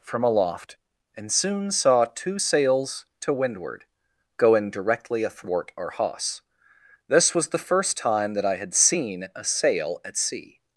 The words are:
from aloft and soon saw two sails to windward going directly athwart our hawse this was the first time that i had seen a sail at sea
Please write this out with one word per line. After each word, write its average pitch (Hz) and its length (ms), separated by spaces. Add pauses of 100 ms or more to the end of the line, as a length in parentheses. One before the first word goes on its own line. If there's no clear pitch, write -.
from 120 220
aloft 101 540 (380)
and 107 160
soon 202 400
saw 123 340
two 190 340
sails 135 680 (160)
to 151 120
windward 110 520 (520)
going 110 340
directly 110 520
athwart 92 540
our 85 140
hawse - 500 (680)
this 165 280
was 127 140
the - 100
first - 400
time 107 360
that 101 120
i 98 100
had 92 180
seen 98 600
a 107 100
sail 87 600
at 95 120
sea - 440 (160)